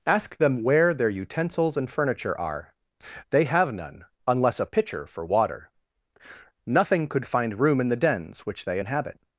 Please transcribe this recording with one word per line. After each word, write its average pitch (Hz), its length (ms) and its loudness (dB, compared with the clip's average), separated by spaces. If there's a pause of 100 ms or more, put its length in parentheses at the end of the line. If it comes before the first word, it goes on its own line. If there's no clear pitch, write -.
"Ask 196 300 0
them 131 260 2
where 156 320 4
their 117 160 2
utensils 160 640 -2
and 131 100 -2
furniture 127 520 -2
are. 78 340 -6 (560)
They 151 160 4
have 156 260 0
none, 85 340 -12 (200)
unless 123 340 2
a 101 60 0
pitcher 92 400 -2
for - 180 -10
water; 85 460 0 (960)
nothing 160 420 2
could 127 200 -2
find 113 320 -2
room 143 200 4
in 123 100 0
the 120 120 0
dens 110 380 -2
which - 260 -8
they 92 140 -2
inhabit. 127 420 -6 (180)